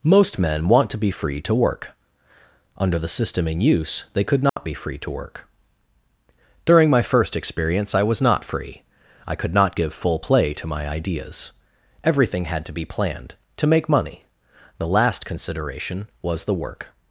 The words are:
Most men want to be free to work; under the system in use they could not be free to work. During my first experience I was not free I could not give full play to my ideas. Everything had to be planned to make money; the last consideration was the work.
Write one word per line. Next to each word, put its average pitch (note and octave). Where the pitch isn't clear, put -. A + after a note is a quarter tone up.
Most F#3+
men D#2
want A#2
to -
be G2+
free C#2+
to -
work; A2+
under F2
the D2+
system -
in D#2+
use G2
they G#2
could C3
not C3+
be D#2
free C#2
to -
work. -
During E3
my B2
first A#2
experience F2
I G2
was A2
not B2
free C#2+
I E2
could E2
not G2
give D#2+
full E2
play F2+
to -
my D2+
ideas. D#2
Everything C#3
had D#2+
to D#2
be D#2+
planned D#2
to -
make D#3+
money; C3
the D#2+
last G#2
consideration D#2+
was E2+
the G#2+
work. D#2